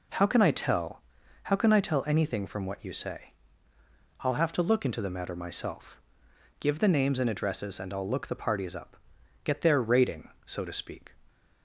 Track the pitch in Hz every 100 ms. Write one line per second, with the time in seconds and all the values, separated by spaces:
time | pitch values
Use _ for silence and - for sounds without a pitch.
0 | _ - 196 240 185 - - 95 85 -
1 | _ _ - - - 196 220 214 - 147
2 | 151 151 156 107 98 104 95 101 95 -
3 | 98 82 - _ _ _ _ _ _ _
4 | _ _ 127 127 160 - 170 220 139 120
5 | 98 92 90 87 87 - 101 - - -
6 | _ _ _ _ _ _ 143 151 208 151
7 | 135 131 120 107 101 98 101 - 95 98
8 | 98 127 - - - 104 92 85 - -
9 | - - _ _ - 143 170 147 113 127
10 | 120 80 - _ - - 87 82 - 78
11 | - - _ _ _ _